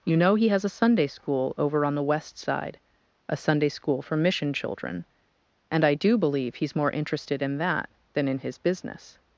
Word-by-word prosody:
You 165 -1 +2
know 180 +4 +6
he 220 +2 +4
has 200 -2 +2
a - - +1
Sunday 230 -6 +4
school 135 -1 -3
over 145 0 +2
on 145 - 0
the 145 0 -1
West 150 +2 -2
Side, - - -4 0.5
a - - -1
Sunday 150 -1 +2
school 145 -2 -2
for 155 - -3
mission 155 -3 +2
children, 90 -9 -5 0.6
and 160 0 +3
I 145 - +6
do 200 +11 +4
believe 140 - 0
he's 150 -3 -4
more 145 -2 +2
interested 150 -1 -3
in 140 0 -1
that 175 +3 -1 0.2
than 140 -1 +1
in 135 0 -2
his 130 - -8
business. 180 +1 -5
150 Hz, 200 wpm, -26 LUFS, 140-170 Hz, 0.6 s, know